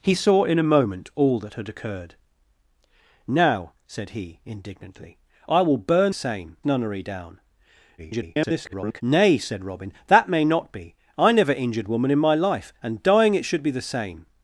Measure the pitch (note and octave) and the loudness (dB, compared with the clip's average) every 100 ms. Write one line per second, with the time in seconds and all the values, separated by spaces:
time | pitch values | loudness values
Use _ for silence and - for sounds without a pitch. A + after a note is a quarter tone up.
0 | - F#3 G#3+ G3 G3 E3 D#3 D3+ A2+ F#2 | 0 2 4 4 4 2 4 4 2 -4
1 | - - C#3 A#2+ G#2 - G#2 - A2+ F#2+ | -12 0 2 2 -6 -12 -12 -10 -10 -10
2 | E2+ _ _ _ _ _ _ _ _ _ | -12 _ _ _ _ _ _ _ _ _
3 | _ _ - C#3+ E3+ G#2+ E2+ _ _ - | _ _ -4 2 2 2 -6 _ _ -12
4 | G2+ A2+ F2 D#2 - G#2+ G2+ F#2+ G2+ - | -10 -10 -12 -16 -16 -14 -14 -16 -20 -20
5 | E2+ _ _ _ - E3 F3 C3 G2 E3+ | -20 _ _ _ 0 2 4 0 2 2
6 | G3 F#3+ C3 G#2 E2 - C#3+ C3+ A2 G2 | 2 -2 -6 -6 -10 -8 -2 -2 -2 -6
7 | F#2 F#2+ F2 F2 _ _ _ _ _ - | -8 -12 -12 -20 _ _ _ _ _ -20
8 | D#2+ A2+ G#2+ D3 D#3 D#3+ - G2 G2+ - | -8 -8 -4 -4 -2 -4 -6 -8 -8 -6
9 | A#2+ D#3 G#3 B2+ - G2+ F#2+ F#2 F#2+ - | 0 4 4 2 -2 -8 -8 -10 -12 -16
10 | - G#3 F#3 E3 D3+ D#3+ - G2+ E2+ _ | 4 4 4 0 2 0 -2 -16 -16 _
11 | _ - F#3+ A#3 D3 C3+ B2 A2+ G2+ A#2 | _ 2 4 4 2 0 -2 -4 -2 -2
12 | C3 C#3+ D#3 D#3 F#3+ C3+ - _ A#2 A2 | 2 2 2 2 0 -2 -8 _ -8 -2
13 | F#3 G#3 A3 F#3+ B2 E3 C#3+ B2+ - B2 | 2 4 4 2 -2 -2 -2 -4 -6 -6
14 | G2+ D#2+ - _ | -8 -12 -20 _